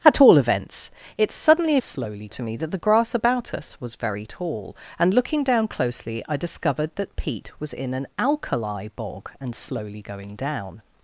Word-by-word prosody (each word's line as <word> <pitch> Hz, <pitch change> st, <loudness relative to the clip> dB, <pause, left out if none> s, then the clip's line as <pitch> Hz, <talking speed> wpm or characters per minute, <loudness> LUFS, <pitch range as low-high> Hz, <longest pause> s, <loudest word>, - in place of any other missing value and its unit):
At 310 Hz, -2 st, +8 dB
all 275 Hz, -, +9 dB
events, -, -, +1 dB, 0.3 s
it 430 Hz, -2 st, 0 dB
suddenly 315 Hz, -1 st, +5 dB
slowly 105 Hz, -4 st, +1 dB
to -, -, -2 dB
me 115 Hz, -1 st, -6 dB
that 160 Hz, 0 st, -6 dB
the 190 Hz, -, -3 dB
grass 220 Hz, +5 st, +2 dB
about 240 Hz, +1 st, 0 dB
us -, -, 0 dB
was 120 Hz, -2 st, -4 dB
very 105 Hz, -3 st, -6 dB
tall, 130 Hz, -, -8 dB, 0.2 s
and 180 Hz, +3 st, +2 dB
looking 290 Hz, +5 st, +1 dB
down 240 Hz, -4 st, +2 dB
closely 120 Hz, -, -3 dB
I 150 Hz, -, -2 dB
discovered 155 Hz, -1 st, -1 dB
that 200 Hz, -1 st, -7 dB
Pete 120 Hz, -10 st, -7 dB
was 150 Hz, 0 st, 0 dB
in 130 Hz, -1 st, -6 dB
an 135 Hz, +1 st, -5 dB
alkali 110 Hz, -, -2 dB
bog 105 Hz, -3 st, -10 dB
and 125 Hz, -3 st, 0 dB
slowly 105 Hz, -6 st, +1 dB
going 100 Hz, 0 st, -12 dB
down. 115 Hz, -6 st, -7 dB
135 Hz, 180 wpm, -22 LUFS, -, 0.3 s, all